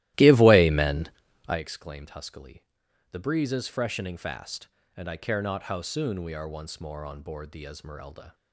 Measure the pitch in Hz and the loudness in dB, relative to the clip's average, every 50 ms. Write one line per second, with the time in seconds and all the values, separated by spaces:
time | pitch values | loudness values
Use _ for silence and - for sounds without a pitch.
0 | _ _ _ - 139 143 143 117 113 110 107 95 85 80 76 73 73 73 73 76 | _ _ _ 8 8 10 10 10 10 10 10 10 8 6 4 2 0 0 -2 -4
1 | 82 - _ _ _ _ _ _ _ - 87 82 78 - - - - 85 73 73 | -6 -8 _ _ _ _ _ _ _ -6 -6 -6 -6 -10 -16 -16 -14 -14 -14 -14
2 | 71 - - 73 - - - 76 67 65 69 - _ _ _ _ _ _ _ _ | -16 -16 -16 -16 -16 -16 -18 -18 -20 -20 -20 -20 _ _ _ _ _ _ _ _
3 | _ _ - 90 95 135 156 165 147 123 131 131 117 - - 131 120 117 - - | _ _ -12 -8 -4 -2 -2 0 0 -2 -2 -6 -6 -6 -4 -4 -4 -4 -4 -6
4 | 98 92 87 82 - 85 67 52 50 - - - - _ _ _ _ _ _ - | -6 -8 -8 -8 -10 -10 -10 -10 -12 -14 -16 -16 -16 _ _ _ _ _ _ -12
5 | 90 85 82 80 - - 110 104 104 101 95 98 - - 101 90 85 - - 151 | -10 -10 -10 -8 -4 -4 -4 -2 -2 -4 -4 -6 -6 -8 -8 -8 -8 -8 -6 -4
6 | 156 127 101 92 85 82 80 76 78 78 76 78 80 80 - - 85 76 76 73 | -4 -4 -4 -6 -6 -8 -8 -8 -10 -10 -10 -12 -12 -12 -14 -14 -12 -12 -12 -10
7 | 76 73 73 73 73 80 78 76 76 76 - 78 71 71 73 - - 76 73 71 | -12 -12 -12 -12 -12 -12 -12 -12 -12 -14 -16 -16 -14 -14 -16 -16 -16 -16 -14 -14
8 | 69 71 69 - - - - _ _ _ | -16 -16 -18 -18 -20 -20 -20 _ _ _